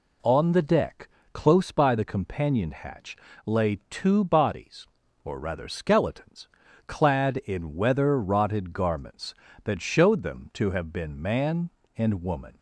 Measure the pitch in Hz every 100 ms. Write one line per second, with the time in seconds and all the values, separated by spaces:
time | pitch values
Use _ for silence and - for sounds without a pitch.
0 | _ _ 120 135 170 175 147 165 78 _
1 | - _ _ - 151 180 - - 139 117
2 | 104 101 87 - 147 127 82 - 71 69
3 | - - - - - 113 110 101 _ -
4 | 190 202 190 160 127 - - - - _
5 | _ _ - 69 78 80 - - - 214
6 | 98 - - - - _ _ - - -
7 | 151 135 135 131 - 92 82 78 113 131
8 | 143 139 92 101 104 107 90 85 90 78
9 | 62 _ - - - - - 98 - -
10 | 180 214 87 65 - - 104 92 80 87
11 | 78 71 90 120 147 170 175 _ _ -
12 | 113 98 90 82 - _